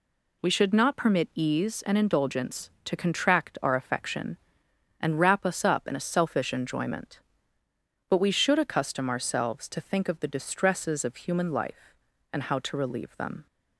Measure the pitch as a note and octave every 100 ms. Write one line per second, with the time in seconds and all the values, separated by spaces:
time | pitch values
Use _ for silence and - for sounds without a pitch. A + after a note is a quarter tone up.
0 | _ _ _ _ F3+ - G3+ G#3+ B3 -
1 | A3+ F#3 E3 - D#3 D3+ G#3+ - - G3+
2 | G#3 D#3 C3+ B2+ B2+ - - _ - -
3 | F3 D#3+ - F3+ - - C#3 C3 - -
4 | - - - F3 _ _ _ _ _ _
5 | D#3+ D#3 F3+ G3+ F#3 - G3+ D#3+ - C#3
6 | - F3+ E3 C#3+ B2+ C3 B2 B2+ B2 -
7 | - - _ _ _ _ _ _ _ _
8 | _ F#3 G3+ F3+ - D4+ D4 D3+ C#3 -
9 | C3 B2 - B2+ A#2+ A2 - - - G3
10 | F#3+ E3 D3 C#3 - - F#3+ F#3 - D3+
11 | A#2+ - - F3 F3 C3 - - - _
12 | _ _ _ C#3 C3 C3+ - C#3+ C3 B2
13 | - - - - - _ _